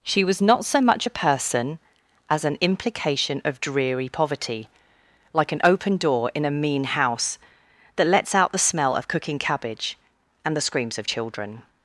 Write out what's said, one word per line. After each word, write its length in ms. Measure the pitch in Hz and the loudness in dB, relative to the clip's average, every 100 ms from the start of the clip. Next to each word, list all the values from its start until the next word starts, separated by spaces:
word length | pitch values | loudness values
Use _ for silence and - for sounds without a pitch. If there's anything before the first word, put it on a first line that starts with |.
She 200 | - 202 | 0 0
was 180 | 190 190 | 2 2
not 240 | 202 247 | 4 4
so 160 | - 285 | 4 4
much 260 | 247 214 | 4 2
a 40 | 233 | -2
person 680 | - 160 139 - 123 127 160 _ _ _ _ _ | 0 2 2 0 -2 -2 -8 _ _ _ _ _
as 160 | 156 | 0
an 140 | 151 147 | 0 0
implication 800 | 180 190 240 - 156 139 - 139 | 0 0 -2 -2 -2 -2 -2 -2
of 160 | - 131 | -4 -4
dreary 480 | - 135 131 127 131 | -2 0 0 -2 -4
poverty, 600 | - 151 143 - 113 110 _ _ _ _ _ _ | -2 -2 -2 -6 -8 -10 _ _ _ _ _ _
like 180 | 160 151 | 0 0
an 80 | 151 | 4
open 340 | 175 190 202 185 | 4 4 0 0
door 320 | 160 123 120 | 2 2 0
in 120 | 151 147 | -2 -2
a 40 | |
mean 340 | 147 151 143 | 0 0 0
house 540 | 135 151 131 117 - - _ _ _ _ _ - | -2 0 0 0 -6 -8 _ _ _ _ _ 0
that 120 | 165 | 4
lets 260 | 196 - | 4 4
out 180 | 196 185 | 2 2
the 60 | 180 | 2
smell 380 | - 165 135 131 | 0 2 0 0
of 120 | - | -2
cooking 300 | 165 - 143 | -4 -4 -4
cabbage 600 | - 143 117 110 - - _ _ _ _ | -2 -2 -4 -8 -10 -10 _ _ _ _
and 120 | 156 151 | -4 -2
the 60 | |
screams 360 | - 143 117 110 | -2 -2 -4 -6
of 100 | 101 | -6
children. 560 | 117 113 107 104 110 _ _ | -6 -6 -8 -10 -12 _ _